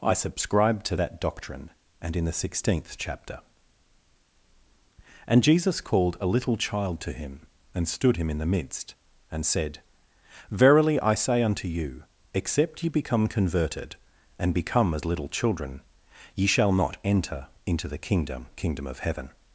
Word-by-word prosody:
I - - +3
subscribe 105 0 +1
to - - -1
that - - -3
doctrine. - - -6 0.3
And 80 0 -6
in 85 -2 -1
the 80 - -2
sixteenth 85 - -2
chapter: - - -8 1.9
"And 120 +1 +6
Jesus 170 +4 +4
called 90 -2 +1
a 95 - -2
little 120 +4 +1
child 100 -5 -2
to - - -6
Him 75 0 -12 0.3
and 85 -3 -2
stood 125 +8 +2
him 80 -2 -2
in 75 - -3
the 80 - -4
midst, 85 -5 -3 0.4
and 80 0 -5
said: 75 -1 0 0.7
'Verily, 150 +4 +7
I 110 0 +3
say 120 +2 +2
unto 105 -4 0
you, 80 -7 -6 0.3
except 155 +3 0
ye 165 - +1
become 120 -8 +1
converted, 90 -7 -1 0.4
and 90 -1 0
become 85 -1 +2
as 75 +2 -5
little 80 -4 -3
children, 75 - -2 0.6
ye 95 - +1
shall 100 0 +5
not 95 - +1
enter 100 -2 -1 0.2
into 85 - -2
the - - -8
Kingdom 70 -9 -3
Kingdom 70 - -4
of 65 - -9
Heaven.'" - - -5
90 Hz, 155 wpm, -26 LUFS, 80-115 Hz, 1.9 s, Verily